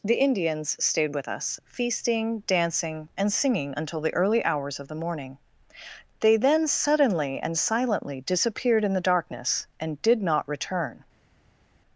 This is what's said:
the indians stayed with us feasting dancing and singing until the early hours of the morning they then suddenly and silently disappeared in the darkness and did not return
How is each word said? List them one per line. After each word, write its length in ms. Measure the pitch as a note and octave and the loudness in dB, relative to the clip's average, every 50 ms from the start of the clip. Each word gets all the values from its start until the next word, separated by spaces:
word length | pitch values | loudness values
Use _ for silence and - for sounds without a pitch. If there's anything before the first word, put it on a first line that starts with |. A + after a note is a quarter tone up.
| - | 2
the 120 | G3 A#3 | 0 2
indians 680 | - C4+ C#4 B3+ G3+ E3+ D#3+ D#3 D#3 D#3 - - - - | 4 4 2 2 2 0 0 0 -2 -4 -6 -4 -2 -2
stayed 300 | - - E3 D#3 D3 C#3+ | 0 2 2 0 0 -2
with 140 | C#3+ C3 | -4 -4
us 320 | - G#2 C#3 - - - - _ | -4 -6 -6 -4 -6 -8 -8 _
feasting 760 | _ - - A#3+ A#3+ A#3 - - A#3+ A3+ A3+ A3 A3+ A3+ G#3+ - | _ -6 -4 -2 -2 -2 -2 -2 0 0 0 0 -2 -4 -4 -2
dancing 600 | - F#3 F3 E3+ E3+ D#3+ - - D#3+ D#3 D#3 D#3 - _ | 0 2 2 2 0 0 -2 -4 -4 -6 -8 -10 -10 _
and 160 | - G3+ G#3 | -2 -2 0
singing 440 | G3+ - - C4+ A#3+ E3+ C#3 C#3+ - | 0 0 0 2 0 0 -2 -4 -4
until 240 | - D#3+ D3 E3+ D#3 | -4 -4 -4 -4 -2
the 160 | D3+ D#3 - | -2 0 2
early 300 | - F#3 G3+ A3 A#3 - | 2 2 2 2 2 2
hours 340 | - D#3+ D3 C#3 C#3+ C#3 - | 0 0 0 -2 -4 -6 -8
of 80 | C#3 | -10
the 80 | C#3 D#3 | -8 -6
morning 440 | D#3 E3 E3+ E3+ D3+ C3+ C3 C3+ - _ _ _ _ _ _ - - - - - - - _ _ _ | -6 -4 -4 -4 -4 -6 -10 -12 -16 _ _ _ _ _ _ -20 -20 -18 -18 -18 -20 -20 _ _ _
they 160 | - A3 A3 | 4 4 4
then 320 | A3 A3 C#4 D4+ D#4+ D#4+ D4 | 6 4 4 4 4 2 0
suddenly 720 | - - - D4 D4+ D4+ C#4+ A#3 F#3+ D#3+ D3 C#3 C3+ C3 | -2 -2 2 2 4 4 4 4 4 2 0 -2 -4 -4
and 180 | - E3 E3 D#3+ | -4 -2 -2 -2
silently 640 | - - A3 A#3 B3+ B3 G#3+ - - C#3 C#3 C3 | 0 0 0 0 2 0 0 -2 -2 -6 -8 -8
disappeared 640 | B2+ - F#3 F3+ - A#3 G#3+ - - B3 A#3 A3 G#3 | -2 -2 0 0 0 -2 -2 0 2 2 4 4 4
in 80 | G3+ | 2
the 80 | G3 F#3 | 0 2
darkness 680 | F3 F#3+ F3+ F3 - _ B2+ A2+ A#2+ - - - - _ _ _ | 2 2 2 2 0 _ -10 -6 -4 -4 -4 -4 -6 _ _ _
and 200 | E3 D#3+ D3+ D3+ | -6 -6 -6 0
did 220 | - A3 B3 A3+ | 2 2 2 4
not 240 | G3+ E3+ D#3 D3 - | 2 0 0 0 0
return 560 | - D3 C#3+ - - F#3 F3+ D#3 A#2+ - - - _ _ _ _ _ _ _ _ _ _ _ _ _ _ _ _ _ _ | -2 -6 -6 -4 -4 -2 -2 -2 -2 -6 -12 -20 _ _ _ _ _ _ _ _ _ _ _ _ _ _ _ _ _ _